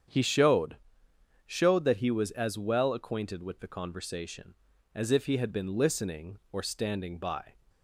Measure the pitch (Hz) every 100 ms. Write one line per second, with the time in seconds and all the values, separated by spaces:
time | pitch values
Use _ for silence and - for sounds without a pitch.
0 | _ 135 123 - 147 107 78 - - _
1 | _ _ _ _ _ - 175 185 143 104
2 | 123 113 104 - 113 107 104 117 135 120
3 | - 110 104 92 90 - 95 - 90 87
4 | - 87 85 - - - _ _ _ -
5 | 113 135 - 135 117 98 95 101 151 -
6 | 98 78 85 101 _ 98 - - 107 101
7 | 92 85 92 76 - _ _ _